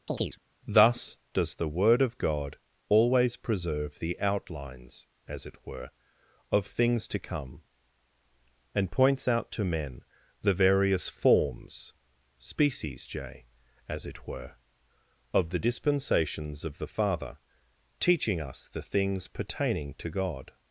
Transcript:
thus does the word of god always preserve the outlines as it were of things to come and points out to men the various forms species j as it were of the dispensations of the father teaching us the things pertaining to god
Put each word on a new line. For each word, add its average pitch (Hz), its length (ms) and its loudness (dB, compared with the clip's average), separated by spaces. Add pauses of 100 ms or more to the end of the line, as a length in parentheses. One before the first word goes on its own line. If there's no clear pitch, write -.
(640)
thus 110 520 4 (160)
does 85 220 0
the 82 120 -2
word 104 320 4
of 127 180 0
god 73 380 -2 (320)
always 123 480 4
preserve 82 640 -4
the 85 200 -4
outlines 71 880 -6 (200)
as 73 180 -6
it - 200 -14
were 64 240 -8 (600)
of 101 160 2
things 120 420 2
to 101 120 -2
come 76 420 -6 (1120)
and 98 180 0
points 131 360 2
out 117 240 0
to 107 120 -2
men 76 380 -2 (400)
the 98 120 2
various 98 560 4
forms 69 840 0 (440)
species - 680 -2
j 67 380 -10 (420)
as 78 180 -6
it - 220 -10
were 65 280 -10 (800)
of 90 160 4
the 87 100 0
dispensations 85 1040 0
of 76 140 -6
the - 100 -6
father 85 520 -2 (600)
teaching 110 400 2
us 69 280 -8
the 78 160 -8
things 98 440 0
pertaining 95 680 -4
to - 140 -8
god 82 420 -4 (180)